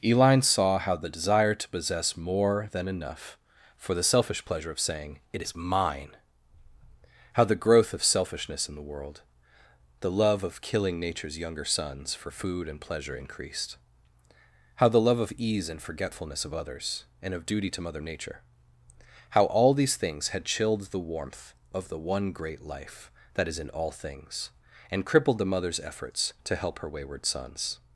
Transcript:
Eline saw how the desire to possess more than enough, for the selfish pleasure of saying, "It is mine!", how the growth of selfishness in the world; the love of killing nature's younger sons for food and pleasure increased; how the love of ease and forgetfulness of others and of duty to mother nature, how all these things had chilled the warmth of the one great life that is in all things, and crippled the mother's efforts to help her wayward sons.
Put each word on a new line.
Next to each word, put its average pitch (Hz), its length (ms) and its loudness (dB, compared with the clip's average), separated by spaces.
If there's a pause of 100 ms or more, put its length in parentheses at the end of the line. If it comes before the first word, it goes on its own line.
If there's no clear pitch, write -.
Eline 127 380 8
saw 95 380 4
how 92 160 0
the 82 140 -6
desire 101 440 4
to - 160 -6
possess 85 480 -2
more 101 540 0
than 92 160 -4
enough, 85 500 -8 (400)
for - 160 -4
the 87 80 0
selfish - 440 2
pleasure 80 260 -6
of 76 80 -8
saying, 76 400 -4 (120)
"It - 120 -6
is - 120 -8
mine!", 85 640 -2 (1160)
how 120 100 6
the 98 180 2
growth 113 320 8
of - 100 -4
selfishness - 640 0
in 73 60 -12
the 73 80 -12
world; 73 400 -10 (760)
the 98 100 -2
love 101 340 4
of 87 180 -8
killing 95 380 -2
nature's 85 380 -6
younger 80 280 -8
sons 69 500 -4
for - 160 -12
food 90 360 -4
and 76 140 -10
pleasure 71 340 -8
increased; - 600 -10 (1000)
how 123 120 8
the 113 120 8
love 120 180 4
of 110 140 -2
ease 107 360 -2
and 82 100 -10
forgetfulness - 680 -8
of 76 80 -8
others 71 520 -8 (160)
and 92 140 -6
of 82 100 -10
duty 104 240 -2
to - 120 -8
mother 78 200 -8
nature, 78 400 -10 (880)
how 104 140 8
all 127 300 6
these 139 220 2
things 78 320 -4
had 90 160 -4
chilled 107 440 0
the 92 160 -4
warmth 78 480 -8 (220)
of - 140 -6
the 80 100 -8
one 95 320 -2
great 80 320 -8
life 71 480 -14 (240)
that 90 120 2
is 80 120 -6
in 76 100 -8
all 80 220 -4
things, - 580 -10 (400)
and 95 160 -2
crippled 143 320 6
the 104 80 0
mother's 90 340 -2
efforts - 540 -6 (100)
to - 120 0
help 87 240 -4
her 80 100 -8
wayward 71 340 -10
sons. - 580 -4 (140)